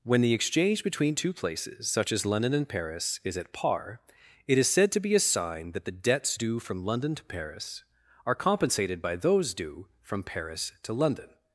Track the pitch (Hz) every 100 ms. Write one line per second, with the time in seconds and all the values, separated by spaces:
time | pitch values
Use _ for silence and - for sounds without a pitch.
0 | 117 123 120 113 - 156 190 214 202 -
1 | 151 151 170 185 87 80 - - - -
2 | 104 110 101 104 120 147 143 95 82 82
3 | - - 95 90 85 - 151 92 - 120
4 | _ _ - _ - 131 127 - 202 208
5 | 202 208 - - 85 82 85 87 - 92
6 | 117 139 - - 113 113 - 92 95 120
7 | 147 156 _ 90 78 - - - _ _
8 | _ _ - 127 185 202 139 - 95 90
9 | 90 87 151 196 147 92 78 73 95 _
10 | - 101 90 90 80 80 - _ - 113
11 | 156 120 - _ _